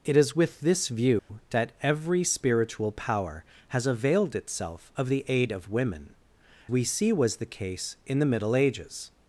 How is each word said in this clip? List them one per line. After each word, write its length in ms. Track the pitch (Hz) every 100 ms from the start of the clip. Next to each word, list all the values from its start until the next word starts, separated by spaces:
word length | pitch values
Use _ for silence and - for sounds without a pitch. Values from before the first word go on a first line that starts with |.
It 140 | - 143
is 180 | 139
with 260 | 160 165 -
this 260 | 147 180 -
view 540 | 113 123 107 - 107 _
that 220 | 117 117 -
every 400 | 139 151 160 180
spiritual 680 | 175 - 131 117 113 - 107
power 540 | - - 107 90 76 - - _
has 180 | 127
availed 500 | 131 117 135 185 185
itself 560 | 101 - - 90 85 - -
of 120 | 127
the 140 | 135 -
aid 240 | 131 123
of 180 | 98 98
women, 460 | 110 131 80 71 - _ _ _ - -
we 160 | 127
see 300 | 120 - 214
was 240 | 196 117 -
the 80 | 113
case 500 | - 95 92 - - -
in 140 | 135
the 60 | 147
Middle 300 | 113 104 127
Ages. 560 | 139 110 - - - _